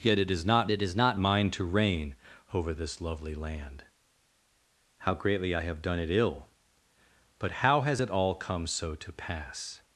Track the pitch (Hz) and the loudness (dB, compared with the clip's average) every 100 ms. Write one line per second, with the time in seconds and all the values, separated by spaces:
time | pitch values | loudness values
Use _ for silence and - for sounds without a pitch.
0 | 113 104 95 90 87 117 104 101 101 92 | 4 4 2 0 4 4 4 0 0 2
1 | 123 101 95 101 101 - 90 98 107 85 | 2 4 4 4 2 0 0 2 2 2
2 | 76 - - - _ 95 82 80 80 - | -4 -10 -20 -20 _ -4 -2 -4 -6 -6
3 | 85 78 78 76 78 78 71 69 - _ | -6 -6 -8 -8 -6 -8 -10 -16 -20 _
4 | _ _ _ _ _ _ _ _ _ _ | _ _ _ _ _ _ _ _ _ _
5 | - 92 101 101 92 85 82 80 90 87 | -4 0 0 0 0 -2 -2 -4 -2 -2
6 | 82 98 110 69 - _ _ _ _ _ | 0 2 2 -2 -14 _ _ _ _ _
7 | _ _ _ _ 95 - 127 143 139 131 | _ _ _ _ -6 2 4 4 2 0
8 | 123 95 95 90 - 90 82 - 82 76 | 0 2 2 0 -4 -4 -4 -4 -6 -8
9 | - - - 80 73 - - - _ | -12 -12 -8 -8 -8 -12 -14 -16 _